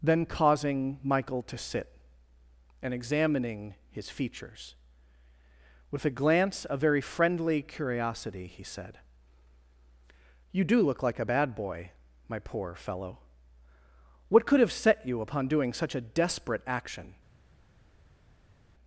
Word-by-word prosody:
Then 165 +2 +4
causing 145 -4 +2
Michael 135 -2 0
to 100 - -11
sit, - - -6 0.8
and 125 - -4
examining 125 -6 -1 0.2
his - - -10
features, - - -9 1.1
with - - -5
a - - +4
glance 160 +9 +2
of 140 - -4
very 145 -2 +4
friendly 165 0 +1
curiosity, 115 - -5
he 90 0 -17
said," - - -12 1.5
You 190 +1 +2
do 230 +5 +5
look 135 -7 +1
like 125 -3 -1
a - - -1
bad 130 0 +1
boy, 90 -4 -8 0.4
my - - -6
poor - - -8
fellow. 90 -6 -9 1.1
What 225 +3 +8
could 285 -1 +6
have 240 - +6
set 225 - +3
you 125 -3 -3
upon 135 +5 -3
doing 140 -4 +1
such 155 -1 -4
a 130 - -2
desperate 165 +10 -1
action 125 -1 -6
135 Hz, 125 wpm, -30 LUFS, 115-160 Hz, 1.5 s, What